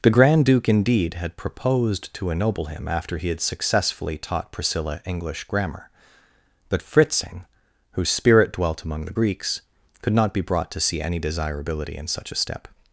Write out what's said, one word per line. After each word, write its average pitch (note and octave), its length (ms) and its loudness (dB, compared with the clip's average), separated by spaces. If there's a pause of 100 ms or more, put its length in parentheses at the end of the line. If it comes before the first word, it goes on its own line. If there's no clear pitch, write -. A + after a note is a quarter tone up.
The A2+ 60 8
Grand C3 360 6
Duke B2+ 220 4
indeed G#2 480 2
had F2 220 -8
proposed A#2+ 760 -2
to F2+ 160 -2
ennoble F2 340 0
him D#2 220 -10
after E2 320 -4
he F2 80 -4
had E2 120 -2
successfully - 760 -2
taught - 340 -6
Priscilla D#2 540 -4
English E2+ 380 -6
grammar, G2+ 480 -4 (800)
but F2+ 120 -2
Fritzing, - 640 0 (460)
whose F2+ 180 -2
spirit A2 440 4
dwelt E2 300 -2
among D#2 220 -4
the E2 80 -12
Greeks, G#2 500 -2 (400)
could G#2+ 120 0
not A2 200 2
be G2 80 0
brought E2+ 300 -2
to - 80 -10
see D#2+ 220 -2
any E2 180 -2
desirability D#2 800 -4
in D2+ 100 -10
such - 240 -8
a - 60 -8
step. - 320 -6 (240)